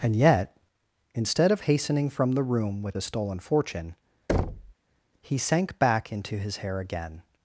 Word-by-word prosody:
And 115 -3 +1
yet, 155 +8 +5 0.6
instead 115 - +3
of 210 -1 +2
hastening 145 -1 +1
from 130 -2 +1
the 140 +2 +2
room 110 -6 -1
with 100 0 -7
the 95 -1 -6
stolen 100 -2 -4
fortune, 90 - -2 1.2
he 140 - -3
sank 165 +9 +1
back 115 -5 +2
into 105 0 -6
his 100 +1 -5
hair 95 -1 -5
again. 85 -3 -8
110 Hz, 155 wpm, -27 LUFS, 100-145 Hz, 1.2 s, yet